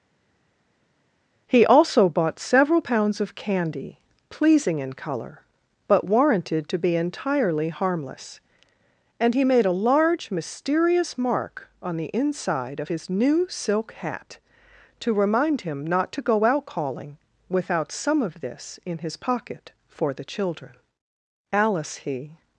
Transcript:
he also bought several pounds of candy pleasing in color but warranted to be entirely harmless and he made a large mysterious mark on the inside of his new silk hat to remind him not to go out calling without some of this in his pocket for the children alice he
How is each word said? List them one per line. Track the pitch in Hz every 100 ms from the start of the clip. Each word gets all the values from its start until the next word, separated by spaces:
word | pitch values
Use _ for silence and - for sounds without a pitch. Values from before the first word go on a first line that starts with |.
| _ _ _ _ _ _ _ _ _ _ _ _ _ _ _
he | 247
also | - 269 330 - 185
bought | 165 165 -
several | - 254 285 339
pounds | - 233 208 202
of | 202 -
candy | - 190 165 143 135 - _ _ _
pleasing | - 311 311 196 156
in | 135
color | 135 160 123 131 151 _ _ _ _ -
but | 202
warranted | 175 220 302 202 - 160 151
to | 170
be | 180
entirely | 170 175 - 269 285 208 151 160
harmless | 160 190 175 135 - - - _ _ _ _ _ _ _ _
and | 233
he | 240
made | 262 247 196
a | 180
large | 226 285 320 339 -
mysterious | 180 - - - 302 339 349 330 -
mark | 247 175 113 - - _
on | 180 165
the | 160
inside | 220 294 285 - 147 123 143
of | 151
his | 165 -
new | 185 262 320 359
silk | - - 208 226
hat | - 165 - - - _ _ _ - _ _
to | 240
remind | 208 202 220 311 294
him | 175 139 156
not | 180 -
to | -
go | 262 220
out | 220 277 -
calling | - 143 127 147 147 _ _ _
without | 185 175 175 151
some | - - 311
of | 208 151
this | 127 139 - -
in | - 165
his | 160 -
pocket | - 247 - - - _ _
for | - 151
the | 135 143
children | - 190 160 123 - _ _ _ _ _ _ _
alice | 202 220 185 147 -
he | - 131 147 160 _